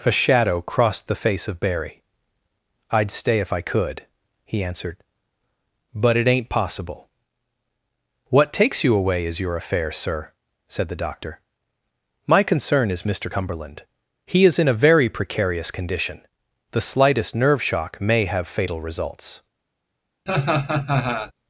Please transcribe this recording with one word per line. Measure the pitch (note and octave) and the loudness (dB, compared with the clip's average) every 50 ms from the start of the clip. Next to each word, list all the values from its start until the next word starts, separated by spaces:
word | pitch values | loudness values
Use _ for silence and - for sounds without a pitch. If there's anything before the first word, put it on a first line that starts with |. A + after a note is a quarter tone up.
| - | 0
A | B2 | 0
shadow | G#2+ - - - C3 B2 A#2 G#2 F2 F2 | 0 2 2 4 4 4 4 2 0 -2
crossed | - - - - A#2+ A2 - - - | -4 -4 0 2 2 2 0 -2 -4
the | - G#2 - | -6 -6 -2
face | - A2+ G2+ F#2+ - | 0 -2 0 0 -2
of | - F#2 E2+ | -4 -4 -4
Barry. | - F#2+ F2+ E2 D#2 D2+ - _ _ _ _ _ _ _ _ _ _ _ _ _ _ _ _ _ _ _ | -2 -2 -2 -2 -6 -8 -12 _ _ _ _ _ _ _ _ _ _ _ _ _ _ _ _ _ _ _
"I'd | - A2 G#2+ G2+ | 0 0 2 0
stay | - - - B2+ A2+ G#2+ | -2 -2 0 0 0 0
if | G2 - F#2+ | 0 -2 -4
I | F2 | -4
could," | F2 - - A2+ F#2 D2 C#2+ - - _ _ _ _ _ _ _ _ | -4 -2 -2 -2 -2 -2 -6 -10 -16 _ _ _ _ _ _ _ _
he | _ - G#2 F#2+ | _ -4 -4 -4
answered. | F2+ F2+ - - F2+ E2+ _ _ _ _ _ _ _ _ _ _ _ _ _ _ _ _ _ _ _ - | -4 -6 -6 -8 -8 -10 _ _ _ _ _ _ _ _ _ _ _ _ _ _ _ _ _ _ _ -4
"But | G#2+ A2 A#2+ A#2 | 0 2 2 2
it | A#2 A#2 | 4 2
ain't | B2 B2+ B2+ A#2 _ | 2 2 0 -2 _
possible!" | - A#2 G2 F#2 - - F2+ E2+ D2+ - - _ _ _ _ _ _ _ _ _ _ _ _ _ _ _ _ _ _ _ _ _ _ _ _ _ | -2 -2 -2 -2 -4 -6 -6 -8 -12 -14 -16 _ _ _ _ _ _ _ _ _ _ _ _ _ _ _ _ _ _ _ _ _ _ _ _ _
"What | B2 C3+ D3+ D3 | 4 4 4 4
takes | - - G#3 C4+ - - - | 2 0 0 2 2 0 2
you | C3 A2+ | 2 2
away | G2+ F#2 F#2+ F2+ F2+ E2+ | 2 2 0 0 0 -2
is | E2+ E2 E2 | -4 -4 -4
your | F#2+ F2+ E2+ | -4 -4 -4
affair, | E2 - - G2 F2 D#2+ D#2 | -6 -4 -4 -4 -2 -2 -2
sir," | - - - F#2 E2 D#2 D#2 - _ _ _ _ _ _ _ | -4 -4 -2 -2 -4 -6 -8 -12 _ _ _ _ _ _ _
said | _ - - F#2+ | _ -4 -4 -4
the | E2 F2+ | -4 -4
doctor. | E2 F2 D#2 - _ - D#2+ D2+ _ _ _ _ _ _ _ _ _ _ _ _ _ _ _ _ _ _ | -6 -6 -8 -8 _ -12 -12 -12 _ _ _ _ _ _ _ _ _ _ _ _ _ _ _ _ _ _
"My | - D3+ F#3+ | 2 2 2
concern | G3+ - F3 C#3+ - - C#3+ C#3 B2 G#2 | 4 2 0 0 2 2 2 2 2 2
is | F#2 F2 - | -2 -2 -2
Mister | G#2 G2 - - | -2 -4 -2 -4
Cumberland. | - - G2+ F#2+ F2+ F2 D#2+ D#2 D2 D2 - - _ _ _ _ _ _ _ _ | -4 -6 -4 -4 -4 -6 -8 -10 -14 -16 -20 -20 _ _ _ _ _ _ _ _
He | - - F#3 F#3+ | 0 4 6 6
is | F3+ D3+ | 6 6
in | - E3 C#3 | 4 2 2
a | A#2+ A2 C3+ | 4 4 6
very | D#3 E3 D#3+ C3 A2 | 6 6 6 4 2
precarious | - - - _ - - G2+ F#2 F2 E2+ D#2+ - | 0 -4 -6 _ -2 -2 0 0 0 -2 -4 -4
condition. | - - F#2 F2 F#2 E2+ - - E2 - _ _ _ _ _ _ _ _ _ _ | -4 -4 -4 -4 -4 -4 -4 -6 -8 -14 _ _ _ _ _ _ _ _ _ _
The | - A#2 | -2 0
slightest | - - - C3 C3+ C#3+ C#3 A#2 G#2 - - | 0 2 4 4 4 4 4 2 0 -2 0
nerve | A2+ B2 C#3+ D3 B2+ | 2 2 2 2 2
shock | - - - E2+ D#2+ - - - | 0 -2 -2 -4 -4 -6 -8 -4
may | G2 G#2 A#2 A#2 G#2 | 0 2 2 2 2
have | F2 G#2 F#2 F2 | 0 -2 -4 -4
fatal | - - - G2 F2 F2 D#2+ | -4 -4 -4 -2 -2 -4 -6
results." | D#2 E2 D#2+ F#2 E2 D2 - - - - - - _ _ _ _ _ _ _ _ _ _ _ _ _ _ _ _ _ - F#3+ E3 C#3 E3+ D#3 D3+ C#3 - D#3 D3 C#3 D3 C#3+ B2+ A#2 B2+ A#2+ A2 G#2+ G2+ _ _ _ | -6 -6 -4 -4 -6 -6 -6 -8 -8 -8 -8 -8 _ _ _ _ _ _ _ _ _ _ _ _ _ _ _ _ _ -2 -2 0 0 0 0 -2 0 -2 -4 -4 -2 0 -2 0 0 -2 -4 -6 -8 -10 _ _ _